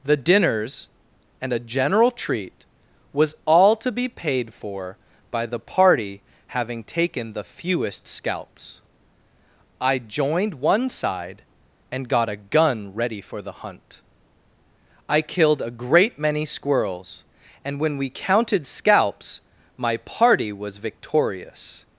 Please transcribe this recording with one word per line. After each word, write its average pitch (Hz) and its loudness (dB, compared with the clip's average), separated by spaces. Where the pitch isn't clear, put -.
The 143 2
dinners 135 0
and 131 -4
a 120 0
general 139 2
treat 113 -6
was 151 2
all 185 6
to 233 -4
be 247 -4
paid 127 -4
for 98 -8
by 117 -4
the 113 -6
party 123 2
having 117 -4
taken 131 -4
the 104 -6
fewest 151 -4
scalps. - -6
I 131 2
joined 147 -2
one 180 2
side, 95 -4
and 131 -6
got 117 2
a 104 -6
gun 104 0
ready 113 -4
for 104 -10
the 92 -12
hunt. - -14
I 156 2
killed 151 2
a 120 -6
great 139 2
many 151 -2
squirrels, 107 -2
and 143 -6
when 147 -2
we 135 -4
counted 196 0
scalps - 2
my 120 0
party 147 2
was 101 -8
victorious. - -4